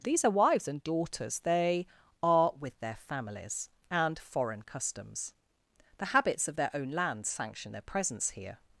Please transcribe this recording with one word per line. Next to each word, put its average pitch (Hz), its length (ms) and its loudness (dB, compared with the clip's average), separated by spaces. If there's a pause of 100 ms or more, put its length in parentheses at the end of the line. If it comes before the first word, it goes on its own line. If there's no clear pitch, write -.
These 302 220 2
are 233 60 8
wives 214 360 6
and 143 160 -4
daughters, 160 600 -2
they 175 420 2 (380)
are 170 360 6
with 139 200 -10
their 110 180 -6 (100)
families, 104 640 -8 (220)
and 160 260 0
foreign 110 460 -4
customs, - 720 -8 (680)
the 190 80 -4
habits - 400 2
of 151 80 -8
their 147 180 -2
own 139 180 -4
land 147 340 -4
sanction 107 460 -8
their 104 100 -10
presence 185 500 -4
here. 95 300 -12 (200)